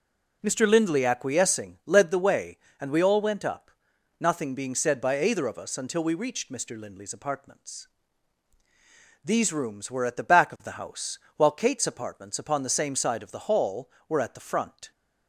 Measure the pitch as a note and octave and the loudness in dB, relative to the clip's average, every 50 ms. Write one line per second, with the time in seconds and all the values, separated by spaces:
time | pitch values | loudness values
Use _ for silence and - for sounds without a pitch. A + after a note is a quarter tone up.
0 | _ _ _ _ _ _ _ _ - G#3 - - A3+ G#3 G#3+ A#3 A3 F3+ D3+ C#3 | _ _ _ _ _ _ _ _ -4 -4 2 2 4 6 8 6 6 6 2 2
1 | B2+ B2 B2 - - C3+ C#3 E3 G3 - - - G#2 F#2 F2 _ _ C#3+ E3+ G3+ | 2 2 0 0 -2 0 2 2 4 4 2 -2 -6 -12 -16 _ _ 6 6 6
2 | G3 D#3 F#3+ F#3 F3+ G3 E3+ A#2 F2+ F2 - _ _ _ _ _ C#3+ C#3 C#3 D#3+ | 6 6 0 2 2 2 2 2 -2 -6 -14 _ _ _ _ _ -6 -2 0 2
3 | F3+ F#3+ G3+ G#3 G3+ G#3+ G#3 G3 - C3+ E2+ - _ _ _ _ _ _ _ _ | 4 4 4 2 2 -2 -4 -2 -4 -6 -6 -6 _ _ _ _ _ _ _ _
4 | _ _ _ _ D3+ E3+ E3 - E3 C#3 C3 C3+ C3+ C3 B2+ - - E3 C#3+ A#2+ | _ _ _ _ 0 0 0 0 -6 -6 -6 -6 -6 -4 -4 0 0 0 0 2
5 | A#2+ B2+ C#3 C#3 D#3 A3 A#3+ F#3 C#3 A2+ G2 E2+ F#2+ G#2+ - C#3+ C3 B2 - E3+ | 0 -2 0 2 0 0 0 0 -2 -4 -4 -6 -10 -10 -8 -8 -8 -4 -4 -2
6 | D#3+ E3 E3 E3 A#3 C4 - - - _ C3 A#2 - - A#2+ A2 G#2+ G#2 G2 F#2+ | 0 0 -2 -2 -4 -8 -8 -8 -10 _ -10 -10 -10 -10 -10 -12 -12 -14 -14 -14
7 | G2+ F#2+ - G#2 - C#3+ C#3 C3 _ B2+ B2 _ _ - - - - _ _ _ | -14 -14 -14 -10 -6 -6 -6 -8 _ -20 -20 _ _ -18 -18 -18 -18 _ _ _
8 | _ _ _ _ _ _ _ _ _ _ _ _ _ _ _ _ _ _ _ - | _ _ _ _ _ _ _ _ _ _ _ _ _ _ _ _ _ _ _ -20
9 | - - _ _ _ D3 A3 A#3 A3+ - D#3+ D3+ C3 A2+ G#2 G#2 G#2 - B2 C3 | -20 -20 _ _ _ 0 2 2 2 0 0 -2 -4 -4 -6 -10 -10 -6 -2 -2
10 | B2 A#2+ - - A#2 - F3 F3 D3+ - - - - G#2+ - G#2 G2+ D#2+ - - | -2 -2 -2 -4 2 6 6 6 6 4 -4 -14 -14 -14 -10 -10 -10 -10 -10 -10
11 | - - - - _ _ _ - D#3 D3+ D3 - G#3+ B3+ C#4+ - - D#3+ - - | -10 -10 -10 -12 _ _ _ 4 4 4 4 2 -2 -2 0 0 -4 -4 -4 -6
12 | B2 G2 - _ G2 G2+ - - - - D3+ C#3+ C3 B2+ - - D#3 C#3+ C3+ - | -10 -10 -10 _ -14 -10 -10 -10 -4 -2 -2 -2 0 -2 -2 -2 -2 -2 -2 -2
13 | - C#3+ A#2 A2 G#2+ - - G#2 - - G#3+ G3 C3 G2+ F#2+ A2+ C3+ _ _ _ | -2 -2 -2 -4 -8 -12 -14 -12 -2 0 0 2 2 0 -4 -8 -12 _ _ _
14 | _ _ D#3 D3 A#2+ G#2 _ - - - - E3 A2 E2+ _ _ - - _ _ | _ _ -2 -2 -2 -2 _ -16 -10 -4 -4 -4 -4 -4 _ _ -20 -20 _ _
15 | _ _ _ _ _ | _ _ _ _ _